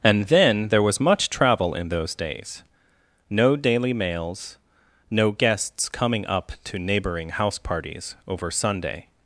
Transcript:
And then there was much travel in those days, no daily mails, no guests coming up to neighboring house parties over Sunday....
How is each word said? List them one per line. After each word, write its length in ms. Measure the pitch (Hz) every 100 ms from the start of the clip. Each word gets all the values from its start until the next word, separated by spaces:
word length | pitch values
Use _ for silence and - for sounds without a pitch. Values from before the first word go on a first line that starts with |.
And 240 | 110 104 98
then 420 | 170 160 104 107
there 120 | 107
was 180 | 104 -
much 300 | 143 196 -
travel 460 | - 131 113 90
in 140 | 78 85
those 260 | 85 80
days, 480 | - 80 58 - - _ _ _ _ _ _ _
no 260 | 104 123
daily 380 | 147 131 120 127
mails, 640 | 120 92 85 85 95 - - _ _ _ _ _
no 220 | 110 110
guests 580 | 104 117 107 - - -
coming 360 | - 120 113
up 280 | 95 95 - -
to 140 | - 95
neighboring 500 | 90 101 98 85 80
house 300 | - 104 -
parties 560 | - 85 80 - - - -
over 220 | 92 85
Sunday.... 580 | - 107 101 85 80 - _